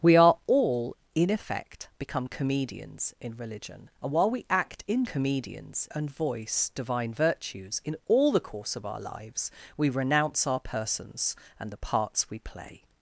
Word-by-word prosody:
We 170 0 +10
are 170 0 +10
all 125 - +3 0.2
(in 170 +3 +4
effect) 210 0 -4
become 130 -1 -4
comedians 135 0 -3
in 120 -2 -8
religion: 110 -3 -11
and 130 - -4
while 170 +8 +4
we 250 - -4
act 185 -1 +1
in 245 +5 +2
comedians 135 - -3
and 150 -1 -3
voice, 125 -7 0
divine 120 -3 -3
virtues, 110 -10 -1
in 155 +1 -4
all 285 +3 +6
the - - +5
course 105 -1 -6
of - - -10
our - - -6
lives 110 +3 -6 0.2
we 150 -1 +3
renounce 140 +3 +3
our 130 -2 0
persons, 110 -1 -2 0.2
and - - -7
the - - -11
parts - - 0
we - - -10
play. - - -15
135 Hz, 160 wpm, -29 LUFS, 120-165 Hz, 0.2 s, We